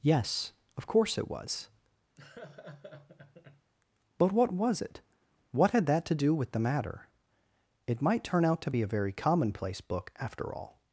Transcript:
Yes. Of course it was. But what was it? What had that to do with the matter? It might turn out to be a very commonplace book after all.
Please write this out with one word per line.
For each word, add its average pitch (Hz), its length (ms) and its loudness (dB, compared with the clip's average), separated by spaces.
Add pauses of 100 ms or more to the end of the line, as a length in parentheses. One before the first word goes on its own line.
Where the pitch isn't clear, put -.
Yes. - 520 0 (240)
Of - 100 -12
course 220 300 2
it - 120 -4
was. - 400 -8 (2500)
But 185 160 4
what 240 180 4
was 202 300 0
it? - 180 -10 (520)
What 160 200 4
had 226 140 2
that 151 220 2
to 170 80 2
do 147 200 2
with 139 160 -4
the 113 80 -2
matter? 123 480 -2 (800)
It 117 140 -2
might 214 220 2
turn 175 220 4
out 165 180 2
to 143 80 -2
be 127 120 0
a 104 60 0
very 101 260 -2
commonplace 113 680 0
book - 340 -6
after - 380 -8
all. - 260 -14 (140)